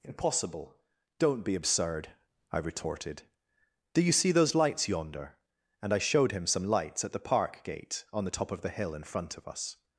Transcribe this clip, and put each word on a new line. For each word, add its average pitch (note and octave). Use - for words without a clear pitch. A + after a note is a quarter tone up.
"Impossible! -
don't C3+
be G2
absurd," E2
I E2
retorted. D#2
"Do E3
you F3
see -
those E3
lights D#3
yonder?" D#2
and G#2
I G2+
showed C3+
him F2+
some F#2
lights F#2+
at -
the -
Park -
gate -
on G#2+
the F2+
top -
of F#2
the F2+
hill F2
in D2+
front -
of -
us. -